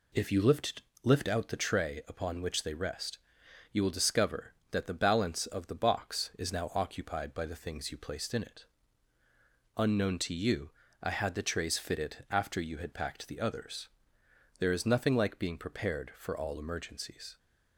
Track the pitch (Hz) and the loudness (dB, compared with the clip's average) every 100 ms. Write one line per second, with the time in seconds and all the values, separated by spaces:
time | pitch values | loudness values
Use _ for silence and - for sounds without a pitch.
0 | _ - 101 98 107 147 - - _ _ | _ -2 4 6 6 6 2 -8 _ _
1 | 117 139 - 110 - - - 104 78 73 | 6 6 6 0 0 -4 2 2 2 -4
2 | - - 92 87 90 - 82 78 90 - | -10 -4 -4 -2 -2 -2 -4 -4 -4 -4
3 | - - _ _ - - - 104 95 - | -8 -10 _ _ -20 -20 -2 2 2 2
4 | - - 98 76 - _ _ 92 - 85 | 2 4 2 0 -10 _ _ -4 -4 2
5 | 101 113 92 80 - 95 - 82 117 - | 4 6 2 -2 -4 -6 -8 2 2 2
6 | - - - - 87 92 85 92 92 - | -2 -6 -6 -6 -4 -2 -2 -2 -2 -6
7 | - 80 73 82 82 85 - 76 - 76 | -6 -6 -6 -6 -6 -6 -8 -8 -8 -10
8 | - - - 117 - - - _ _ _ | -10 -8 -4 -4 -4 -12 -20 _ _ _
9 | _ _ _ _ _ _ _ - 110 104 | _ _ _ _ _ _ _ 2 4 4
10 | 98 90 - 85 110 82 71 _ _ _ | 2 0 -2 0 2 0 -2 _ _ _
11 | - 92 101 87 - 101 82 - - 80 | -4 -2 -2 -2 -2 0 0 -2 -2 -2
12 | 76 - - 98 - 95 82 80 85 - | -2 -8 -2 -2 0 -4 -4 -6 -8 -4
13 | 71 - - - 110 - - - - _ | -6 -6 -12 -4 -4 -4 -10 -12 -14 _
14 | _ _ _ _ _ _ 90 90 110 123 | _ _ _ _ _ _ 2 2 4 4
15 | 143 127 104 - 92 82 87 - 95 73 | 4 4 4 2 -4 -2 -8 -2 -2 -2
16 | 69 - - 80 78 73 76 85 - 76 | -6 -10 -6 -4 -2 -4 -4 -4 -6 -10
17 | - - - - _ _ _ | -12 -12 -16 -16 _ _ _